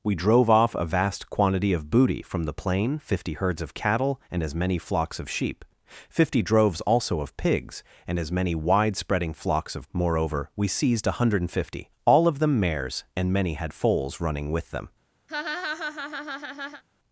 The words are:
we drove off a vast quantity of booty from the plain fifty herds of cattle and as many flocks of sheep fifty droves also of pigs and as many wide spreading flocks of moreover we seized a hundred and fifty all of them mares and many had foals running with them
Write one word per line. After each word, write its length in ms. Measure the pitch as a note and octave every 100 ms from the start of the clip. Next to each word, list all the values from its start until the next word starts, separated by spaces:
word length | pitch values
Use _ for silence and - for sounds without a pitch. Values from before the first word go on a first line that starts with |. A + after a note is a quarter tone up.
we 120 | G#2+
drove 340 | F2+ F#2 A#2 A2+
off 240 | A2 A#2
a 120 | -
vast 440 | E2 F2+ G2 - -
quantity 440 | - G2 F#2+ G2
of 180 | E2+ D2+
booty 320 | A#2 B2+ C2+
from 220 | - F2+
the 100 | D#2
plain 460 | - F#2+ F#2 A#2 D3
fifty 340 | - F#2+ -
herds 280 | D2+ F#2 E2+
of 120 | D#2+
cattle 480 | - G#2+ A2+ C3+ C3+ _
and 100 | F2+
as 140 | D#2 D#2
many 220 | F2+ F2+
flocks 420 | - F#2 D#2+ -
of 100 | D2
sheep 360 | - A#2 - - _ _ - -
fifty 340 | - D#3+ B2+
droves 380 | F2+ A2 G#2+ D#2+
also 380 | - A#2+ - E2
of 160 | C#2+ -
pigs 480 | F3 F#2+ A#1 - _ - -
and 100 | F2
as 140 | D#2+
many 240 | F2+ F#2 E2
wide 400 | D#2 G2 G#2+ G2
spreading 380 | - F#2 E2+
flocks 420 | D2+ F#2 D#2 - -
of 140 | -
moreover 600 | F2 E2+ E2 D#2 D2 C#2 -
we 120 | G2+
seized 400 | - C3+ A#2 G2+
a 100 | -
hundred 240 | A#2+ G2+
and 80 | F2
fifty 400 | F#2+ E2 - - _ -
all 220 | C#3+ E3+
of 100 | C#3
them 220 | D3+ C3
mares 440 | F#2 D2+ C2 - - -
and 180 | F#2
many 200 | G2 F2+
had 200 | D2 D#2+
foals 460 | - A#2 F2 C2+ -
running 320 | E2 D2 D2
with 180 | E2 -
them 200 | B1 G1+ _ _ _ _ D4+ D#4+ D#4+ E4+ D#4+ D#4 D4+ C#4 C#4+ D4 C#4 C#4+ C#4+ C#4+ C#4+ _ _ _